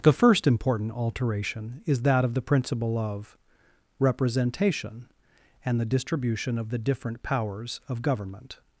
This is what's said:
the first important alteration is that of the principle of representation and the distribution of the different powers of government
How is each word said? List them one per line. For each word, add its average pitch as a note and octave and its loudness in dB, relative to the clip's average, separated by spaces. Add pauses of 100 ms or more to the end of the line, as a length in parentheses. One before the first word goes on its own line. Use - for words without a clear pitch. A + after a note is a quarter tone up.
the D3+ 8
first A#3 6
important A2+ 0
alteration A2+ -4
is C3 0
that B2+ 4
of A#2+ -2
the B2 -2
principle A#2 0
of G#2 -6 (640)
representation B2 0 (580)
and A#2+ 0
the A#2 0
distribution A#2+ -2
of A2+ -4
the A#2 -4
different A2+ -4
powers A2+ -4
of A#2+ -4
government A2+ -4 (240)